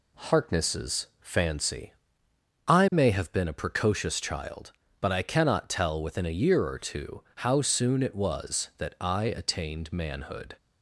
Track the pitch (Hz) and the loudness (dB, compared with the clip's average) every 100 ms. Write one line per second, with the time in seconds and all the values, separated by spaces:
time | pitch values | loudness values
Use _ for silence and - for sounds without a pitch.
0 | _ - - 160 - 85 - 87 - - | _ -18 2 2 4 0 0 -4 -4 -6
1 | - _ - 104 85 76 - - - _ | -8 _ -2 0 2 0 -4 -6 -12 _
2 | _ _ _ _ _ _ - 170 196 175 | _ _ _ _ _ _ 2 4 6 6
3 | 127 95 90 95 85 76 92 - 110 101 | 6 4 0 -2 -2 -2 -4 2 2 2
4 | 85 - - 71 69 - - _ _ _ | -2 -4 -6 -6 -8 -12 -16 _ _ _
5 | 196 185 185 160 156 95 - - 85 78 | 0 0 0 2 2 2 -2 -2 0 0
6 | 78 - 87 85 156 175 78 67 - 76 | -4 -2 -2 0 2 2 0 -6 -8 -8
7 | - - _ - 123 143 135 - 123 135 | -8 -12 _ -6 0 2 2 2 2 2
8 | 131 101 98 69 - - - _ 73 - | 0 0 -2 -2 -4 -6 -6 _ -8 -4
9 | 90 95 110 - - - 78 80 82 87 | -2 0 0 -2 -4 -4 -4 -6 -4 -4
10 | 80 69 67 - - - _ _ | -4 -6 -8 -10 -12 -18 _ _